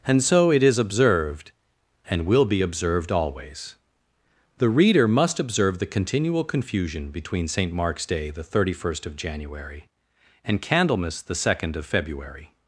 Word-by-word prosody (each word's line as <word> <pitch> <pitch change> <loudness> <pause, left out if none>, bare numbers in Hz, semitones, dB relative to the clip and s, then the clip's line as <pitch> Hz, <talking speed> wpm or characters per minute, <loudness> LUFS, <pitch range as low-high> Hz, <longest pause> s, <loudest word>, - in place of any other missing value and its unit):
And 130 0 +4
so 175 +4 +5
it 140 -3 +4
is 135 -3 +6
observed, 95 - +1 0.6
and 85 - -2
will 130 +9 +5
be 100 -2 0
observed 85 0 -2
always." 80 -7 -5 0.8
The 120 - +2
reader 165 - +5
must 170 +9 +2
observe 100 -6 0
the - - -2
continual 150 - -2
confusion 85 - -4
between 85 +3 -6
Saint 90 0 -2
Mark's 85 -1 -3
day 75 -1 -4
the 80 +2 -11
thirty 95 +1 -1
first 85 -4 -6
of 75 - -11
January, 75 -2 -10 0.6
and 105 -2 -1
Candlemas 120 - 0
the - - -8
second 80 -1 -1
of - - -8
February. 70 0 -6
90 Hz, 150 wpm, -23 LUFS, 80-125 Hz, 0.8 s, is